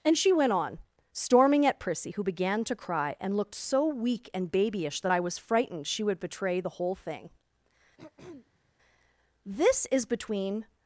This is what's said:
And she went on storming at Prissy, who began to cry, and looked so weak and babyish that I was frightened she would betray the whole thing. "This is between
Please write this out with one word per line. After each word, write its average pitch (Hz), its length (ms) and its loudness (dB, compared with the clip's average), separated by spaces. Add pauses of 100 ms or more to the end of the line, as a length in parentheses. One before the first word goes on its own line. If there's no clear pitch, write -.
And 311 140 4
she 381 160 2
went 277 200 4
on 156 260 -2 (340)
storming 277 520 6
at - 140 2
Prissy, - 320 -4
who 208 120 -4
began 185 400 -2
to 254 120 -4
cry, 147 440 -4
and 196 160 -4
looked 202 180 -4
so 269 320 2
weak 247 480 -2
and 185 180 -4
babyish 190 500 -2
that 185 100 0
I 180 120 2
was 175 180 -4
frightened 220 480 -2
she - 160 -4
would 202 180 0
betray 185 400 -4
the 175 160 -8
whole 180 180 -2
thing. 139 360 -12 (2250)
"This 277 460 2
is 254 140 2
between 208 600 -4 (200)